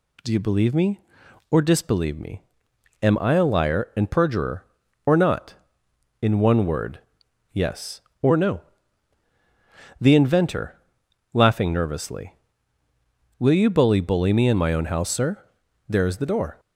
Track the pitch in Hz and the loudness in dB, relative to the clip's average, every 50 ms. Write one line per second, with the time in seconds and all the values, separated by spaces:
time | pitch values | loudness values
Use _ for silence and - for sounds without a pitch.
0 | _ _ _ - _ 120 110 107 107 110 98 101 107 117 131 160 180 196 202 - | _ _ _ -16 _ -4 -4 -2 -2 0 0 0 0 0 0 0 -2 -2 -4 -6
1 | _ _ _ _ - - - _ _ _ 151 160 151 156 170 160 - - 113 90 | _ _ _ _ -20 -20 -20 _ _ _ 0 0 2 2 0 0 0 -2 -2 -2
2 | 82 76 76 78 - 50 - 98 _ _ _ _ _ _ _ _ _ _ _ _ | -2 -4 -6 -8 -12 -14 -14 -16 _ _ _ _ _ _ _ _ _ _ _ _
3 | - 107 104 - - 117 151 180 180 147 107 87 78 76 76 90 117 - _ 107 | 2 2 2 2 0 0 0 0 0 0 0 0 0 0 -2 -2 -4 -4 _ -4
4 | 104 - - 165 170 160 120 92 69 64 67 92 _ _ _ _ _ _ _ _ | -4 -2 0 0 0 0 -2 -4 -4 -4 -6 -10 _ _ _ _ _ _ _ _
5 | _ 143 156 165 185 170 95 - - - - _ _ _ _ _ _ _ _ _ | _ 2 2 4 4 2 0 -2 -6 -20 -20 _ _ _ _ _ _ _ _ _
6 | _ _ _ _ - 107 107 104 104 113 117 117 101 85 78 64 55 60 69 - | _ _ _ _ -2 0 2 2 4 4 4 2 2 0 -2 -4 -6 -8 -12 -18
7 | _ _ _ _ _ _ _ _ _ _ _ 101 87 65 - - - - - - | _ _ _ _ _ _ _ _ _ _ _ -4 -4 -4 -4 -10 -16 -16 -18 -18
8 | _ _ _ _ - 135 165 160 180 202 98 87 _ _ _ _ _ _ _ _ | _ _ _ _ 0 0 0 2 0 -2 -4 -6 _ _ _ _ _ _ _ _
9 | _ _ _ _ _ _ _ _ _ _ _ _ _ _ _ - - - - _ | _ _ _ _ _ _ _ _ _ _ _ _ _ _ _ -20 -20 -20 -14 _
10 | 127 131 147 151 143 127 160 180 180 - - - 55 - - _ _ _ _ _ | 4 6 6 6 4 4 2 0 0 0 -4 -8 -10 -10 -14 _ _ _ _ _
11 | _ _ _ _ _ _ - 117 117 113 110 - 104 87 82 87 85 76 76 73 | _ _ _ _ _ _ 2 4 4 4 4 2 -2 -2 -2 -2 -4 -4 -6 -10
12 | - - 62 50 - 92 _ _ _ _ _ _ _ _ _ _ _ _ _ _ | -10 -12 -12 -14 -14 -16 _ _ _ _ _ _ _ _ _ _ _ _ _ _
13 | _ _ _ _ _ _ _ _ 123 131 156 185 208 226 180 165 131 113 107 98 | _ _ _ _ _ _ _ _ 0 2 2 2 2 2 2 2 2 4 2 0
14 | 87 90 98 87 90 95 101 113 123 123 113 95 85 82 82 80 82 80 85 82 | 0 0 -2 0 2 2 2 2 2 2 2 0 0 0 0 -2 -4 -4 -4 -4
15 | 87 - - - 123 156 202 - _ _ _ _ _ _ _ _ _ - 104 101 | -4 -4 -4 -4 -4 -4 -6 -8 _ _ _ _ _ _ _ _ _ -4 -2 -2
16 | 92 92 90 - 139 143 202 233 107 80 - _ _ _ _ | 0 -2 -2 -4 -6 -6 -4 -6 -6 -8 -10 _ _ _ _